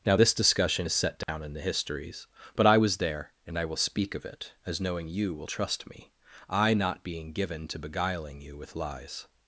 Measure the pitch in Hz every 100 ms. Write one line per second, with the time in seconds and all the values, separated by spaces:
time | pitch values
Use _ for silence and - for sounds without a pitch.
0 | - 98 110 - 107 - 90 - 85 -
1 | 87 - - 78 76 73 87 - - 73
2 | 71 - - - - - 107 110 107 -
3 | 85 76 - _ - 82 82 80 - -
4 | 98 - - - - - - 85 92 87
5 | 82 92 101 78 78 - 101 - - -
6 | - _ - - - 95 110 110 95 -
7 | - 82 80 80 95 82 78 80 78 90
8 | 92 90 76 71 71 71 69 82 76 67
9 | 67 - - _